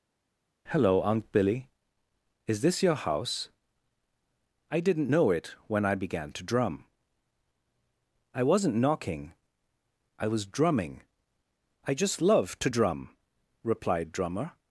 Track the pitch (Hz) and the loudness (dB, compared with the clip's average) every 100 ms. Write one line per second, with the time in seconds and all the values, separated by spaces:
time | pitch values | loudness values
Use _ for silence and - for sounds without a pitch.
0 | _ _ _ _ _ _ - 165 104 95 | _ _ _ _ _ _ -4 2 4 4
1 | 87 110 - 107 98 123 131 _ _ _ | 2 -2 0 2 2 0 -6 _ _ _
2 | _ _ _ _ - 104 147 - 190 143 | _ _ _ _ -6 0 0 2 0 0
3 | - 76 120 - - _ _ _ _ _ | -2 -4 -4 -8 -10 _ _ _ _ _
4 | _ _ _ _ _ _ _ 160 175 160 | _ _ _ _ _ _ _ -2 0 0
5 | 127 165 127 85 - - _ 107 101 98 | 2 4 4 2 -2 -20 _ 0 2 0
6 | 95 87 76 - 90 120 113 67 - _ | -2 -6 -8 -12 -2 0 0 -4 -14 _
7 | _ _ _ _ _ _ _ _ _ _ | _ _ _ _ _ _ _ _ _ _
8 | _ _ _ 123 127 196 196 110 131 156 | _ _ _ -2 2 2 2 2 2 0
9 | - 76 73 _ _ _ _ _ _ _ | -6 -8 -12 _ _ _ _ _ _ _
10 | _ _ 107 110 101 - 165 139 78 64 | _ _ -4 -4 -6 -2 0 0 -4 -12
11 | _ _ _ _ _ _ _ _ - 139 | _ _ _ _ _ _ _ _ -6 -4
12 | 196 - 175 208 92 - 143 117 101 73 | -4 0 2 2 0 -4 -2 2 0 0
13 | 65 _ _ _ _ _ 113 110 - 85 | -10 _ _ _ _ _ -4 -2 0 -2
14 | 82 87 87 92 156 _ _ | -2 -4 -4 -4 -8 _ _